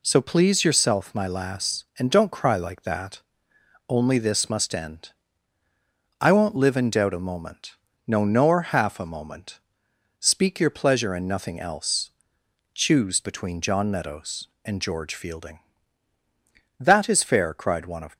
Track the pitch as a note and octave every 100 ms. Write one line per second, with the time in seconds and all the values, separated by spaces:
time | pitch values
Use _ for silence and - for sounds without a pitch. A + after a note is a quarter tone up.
0 | - C#3+ - E3+ F#3+ G3 E3 - - G2+
1 | - G#2+ F#2+ F#2 F#2 F#2+ - - - -
2 | B2+ G3 G#3+ - C#3 G2+ E2+ F#2 - E2+
3 | G2 - _ _ _ _ _ _ - B2
4 | B2 C3 A2 G2+ - G#2+ - F2 D#2+ D#2+
5 | - _ _ _ _ _ _ _ _ _
6 | _ _ C#3+ G3+ G#3 C3 C3+ B2+ A#2+ G#2+
7 | G2+ F2 F#2 F2 D#2+ - - _ _ _
8 | - G#2+ G#2 A2+ D3+ F3 E3 C#3+ G#2 -
9 | E2+ D#2+ D2+ D2+ - - _ _ _ _
10 | _ _ - - F#3+ - D#3 - C#3+ B2+
11 | G#2 F2+ F#2 F#2+ - E2+ E2+ D2 - -
12 | - _ _ _ _ _ _ - - D3+
13 | G2 F2+ G#2 - F#2+ F2 E2 G2 G#2 F#2+
14 | D#2 D2+ - - - _ - G2 G2+ E2
15 | D#2 - F2 D#2+ D#2+ D#2 _ _ _ _
16 | _ _ _ _ _ _ _ _ C3 G#3
17 | G3+ G3 - A2+ E2 D2+ - E2+ F2 E2
18 | D#2